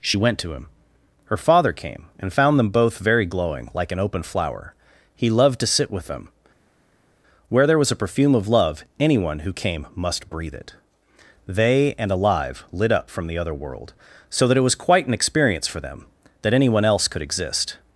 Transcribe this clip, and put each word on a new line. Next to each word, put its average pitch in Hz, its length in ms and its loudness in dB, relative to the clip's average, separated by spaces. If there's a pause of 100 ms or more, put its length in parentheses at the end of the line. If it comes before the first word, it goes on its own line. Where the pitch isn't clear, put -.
She - 160 -2
went 117 240 0
to 82 140 -8
him. 65 160 -12 (560)
Her 110 120 -4
father 156 360 4
came, - 320 -12 (120)
and 95 160 -8
found 143 280 4
them 110 100 2
both 117 300 2
very 110 260 2
glowing, 82 480 -4
like 90 180 -4
an 90 80 -4
open 95 240 -4
flower. 78 520 -6 (400)
He 117 160 0
loved 127 300 4
to 117 60 -2
sit - 240 -2
with 92 160 -8
them. 62 220 -12 (1200)
Where 127 160 4
there 156 140 4
was 139 120 2
a 113 100 -4
perfume 139 340 2
of 104 140 0
love, 90 340 2 (160)
anyone 101 400 0
who 90 140 -6
came 82 420 -6
must 87 340 -6
breathe 80 240 -10
it. - 220 -18 (720)
They 123 500 2
and 104 140 -2
alive, 92 600 0
lit 107 180 0
up 95 180 0
from 87 180 -8
the 82 100 -6
other 82 160 -4
world, 69 400 -12 (360)
so - 180 2
that 127 100 4
it 131 100 4
was 123 80 2
quite 180 320 2
an 127 60 0
experience 110 540 0
for - 120 -8
them, 69 260 -12 (360)
that 107 120 2
anyone 123 300 4
else 104 240 2
could - 140 -6
exist. 76 560 -6 (180)